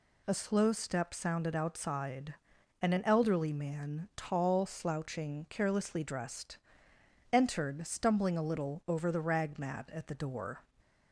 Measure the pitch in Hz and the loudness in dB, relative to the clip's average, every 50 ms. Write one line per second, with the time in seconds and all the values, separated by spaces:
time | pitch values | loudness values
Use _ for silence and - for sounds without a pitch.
0 | _ _ _ _ _ - 196 - - - 214 208 214 220 226 - - - - 175 | _ _ _ _ _ -2 -2 -2 -2 2 4 4 4 4 2 0 -4 -2 0 -2
1 | 170 - - - - 175 165 170 165 165 160 160 156 165 165 - - 165 143 139 | -2 -2 -6 -6 -4 -2 -2 0 -2 -2 -2 -2 -2 -2 -4 -6 -6 -4 -4 -4
2 | 143 139 131 135 139 151 147 _ _ _ _ _ _ _ _ _ - 175 180 180 | -4 -6 -6 -8 -10 -10 -12 _ _ _ _ _ _ _ _ _ 0 2 2 2
3 | - 214 214 226 240 220 190 170 160 156 147 147 143 143 143 147 143 147 147 151 | 6 6 6 6 6 4 4 2 2 0 -2 -4 -4 -6 -6 -6 -6 -4 -4 -6
4 | 175 - _ - - - 190 175 175 180 185 185 190 - - - - 175 156 156 | -6 -8 _ -14 -6 0 2 2 4 4 4 4 2 0 -4 -4 -2 -2 -2 -2
5 | 160 - - 165 156 147 147 147 165 _ - - 208 196 196 202 196 - - 180 | -4 -6 -6 -6 -6 -4 -6 -8 -8 _ -2 0 0 2 2 0 -2 -2 -4 -4
6 | 165 - 139 131 120 127 - - - - - - _ _ - - - - - _ | -4 -2 -4 -6 -6 -8 -10 -14 -14 -14 -16 -20 _ _ -20 -20 -20 -20 -20 _
7 | _ _ _ _ _ - - 254 262 247 - - 147 139 139 151 165 - - - | _ _ _ _ _ 4 6 6 6 4 2 -2 -2 -4 -4 -6 -8 -8 -6 2
8 | - 226 220 202 196 185 175 165 156 156 160 151 143 139 143 170 _ - 170 160 | 2 4 4 4 4 2 2 2 0 0 0 0 -2 -4 -6 -6 _ -2 -2 0
9 | 160 175 165 170 156 165 160 160 156 151 147 147 143 135 139 - - - - 160 | 0 0 0 0 2 2 2 2 2 0 -4 -6 -6 -6 -6 -8 -10 -10 -10 -10
10 | - - - - 151 135 127 110 95 98 127 - - _ _ _ _ _ _ _ | -8 -8 -8 -6 -6 -6 -4 -4 -6 -6 -8 -10 -16 _ _ _ _ _ _ _
11 | _ _ | _ _